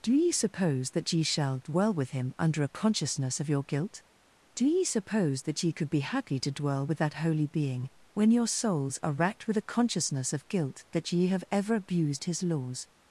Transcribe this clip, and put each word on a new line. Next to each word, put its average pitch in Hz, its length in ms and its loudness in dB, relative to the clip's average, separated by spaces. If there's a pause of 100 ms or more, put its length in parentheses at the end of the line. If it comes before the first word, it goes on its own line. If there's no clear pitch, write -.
Do 226 140 2
ye 339 160 4
suppose 160 600 0
that - 220 -2
ye 165 80 4
shall 139 380 0
dwell 185 340 0
with 143 160 0
him 131 300 -4
under 151 240 2
a 143 40 0
consciousness 143 720 -2
of 147 100 -4
your 143 120 2
guilt? 147 400 -4 (540)
Do 240 100 0
ye 349 180 4
suppose 190 600 0
that 156 180 -4
ye 170 100 2
could 151 200 -4
be 151 80 2
happy 143 400 -2
to 143 120 -2
dwell 139 360 -2
with 160 100 -2
that 147 240 -2
holy 156 240 2
Being, 131 460 -4 (240)
when 214 160 6
your 233 160 4
souls 147 560 0
are 160 80 0
racked 165 340 -2
with 214 120 0
a 214 100 -2
consciousness 160 680 0
of 147 140 -6
guilt 151 460 -2
that 165 200 -2
ye 180 140 4
have 180 240 0
ever 202 240 0
abused 170 480 0
his 170 180 -4
laws? 135 460 -4 (240)